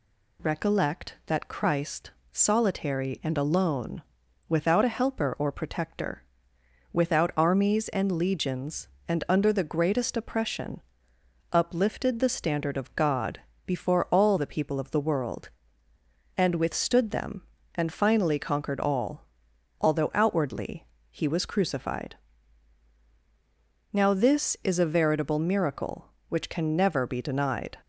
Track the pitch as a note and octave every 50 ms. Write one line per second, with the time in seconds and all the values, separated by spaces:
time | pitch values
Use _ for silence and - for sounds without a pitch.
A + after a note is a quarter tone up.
0 | _ _ _ _ _ _ _ _ - D#3 D#3 - - G3+ G#3 G#3 D#3+ D3 - -
1 | - - - - _ - D#3+ D#3 - _ - - - F#3+ D3+ C#3 D3 - - -
2 | - - - _ _ _ _ - - - G#3 A#3 A#3 G3+ F3+ - - D3 C#3 C3+
3 | C3+ C3+ B2+ - - D#3+ D#3+ C#3+ C#3+ D3 D#3+ F#3 F#3+ E3+ D3 B2+ A2+ G#2+ - D#3+
4 | - _ _ _ _ _ _ _ _ _ E3 D#3 - E3 E3 F#3+ A#3 A#3+ - -
5 | B3+ C4+ C4+ - D3+ C3+ - - D3 C#3+ - - - - - - E3 - - -
6 | - - - - _ _ _ _ _ _ _ _ _ _ _ _ _ _ - E3+
7 | E3+ - F3 D#3 E3 E3+ - - D#3+ E3+ F#3 G3 G3+ G3+ G#3 A3 A3 - - F#3+
8 | G3 G3 F3+ D#3+ E3+ F#3+ G3 D#3 - C3+ C3 B2+ C3 D3+ - - - - - -
9 | _ - E3+ E3 - - F#3+ G3 G3 G#3+ G#3 G3+ F3 D3+ - E3 E3+ F3+ G#3 B3
10 | A#3+ - - A3+ - - - A3+ A3+ - - - - - - - - _ _ _
11 | _ _ _ _ _ _ _ _ _ _ - E3+ E3+ - F3 E3+ F#3+ A3 - -
12 | - B3+ A#3+ A3+ C4 B3 - - - E3 D3 D3 C#3+ C#3+ C#3 C#3 C#3 - - -
13 | D#3 D3 C#3 B2+ A2 - D#3+ - - _ _ _ _ - F3+ - - - F3+ F3+
14 | - - - F#3 G#3 G#3+ G3+ E3 C#3+ - - D#3 C#3+ - C#3 C3+ C3 - - D3+
15 | C#3+ D#3 D3+ C3+ B2 A2 - - - - _ _ _ _ _ _ _ _ _ _
16 | _ _ _ _ _ _ _ - F#3 F3+ E3+ D#3+ E3 E3 - - - - - B3
17 | A#3+ G#3 - - - - - - - - _ _ _ _ - - E3 D#3+ - -
18 | G3 G#3+ A3+ A3 G3 D#3+ D3+ D3 - - D3+ D3 D3 - C#3 - - D3 C#3+ B2+
19 | A2 - - - - _ _ _ _ _ _ _ _ _ _ _ - D#3+ D3+ D#3+
20 | D#3 - - - A3 A3+ - E3 D3+ C#3 - - G#2 - - D#3+ - _ _ _
21 | _ _ _ - D#3+ C#3+ D3 F3+ - - - G#3 F3+ - - C3+ - - B1+ -
22 | - - - _ _ _ _ _ _ _ _ _ _ _ _ _ _ _ _ _
23 | _ _ _ _ _ _ _ _ _ _ _ _ _ _ _ _ _ _ - G3+
24 | G3 G3 G3+ F#3+ G#3+ C4 D4 C#4+ - - - - - G3 F3 F3 F3 D#3 D3+ E3+
25 | D#3+ D3+ D3+ D3+ D3+ D3 D3+ D3+ D#3+ F3 F#3+ G3+ F#3 C#3+ - - - - - -
26 | - - _ _ _ _ E3+ E3 - - - E3+ D#3+ D#3 D#3 E3 F#3+ G3 D#3+ C#3
27 | B2+ B2 C3 B2 - - C3 C3+ C#3+ C3+ B2 F#2+ B1 - - - _